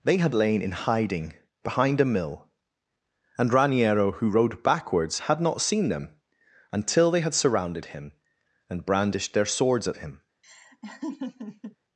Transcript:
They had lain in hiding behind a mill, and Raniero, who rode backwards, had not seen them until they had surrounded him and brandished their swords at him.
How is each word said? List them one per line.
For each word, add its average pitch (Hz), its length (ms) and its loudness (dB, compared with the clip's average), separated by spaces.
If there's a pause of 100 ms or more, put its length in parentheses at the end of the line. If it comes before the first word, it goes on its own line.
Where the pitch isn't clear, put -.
They 170 140 2
had 165 160 2
lain 107 300 2
in 95 100 -4
hiding 95 640 -2 (280)
behind 135 380 0
a 139 60 4
mill, 87 400 -2 (920)
and 120 140 2
Raniero, 113 640 4
who 110 160 0
rode 117 340 2
backwards, 95 640 0
had 160 140 2
not 165 180 0
seen 208 300 0
them 73 240 -6 (580)
until 165 400 2
they 175 80 2
had 160 140 -2
surrounded 90 520 0
him 73 280 -14 (560)
and 87 160 -8
brandished 98 480 0
their 104 120 2
swords 123 420 0
at 85 100 -6
him. 76 240 -14 (1700)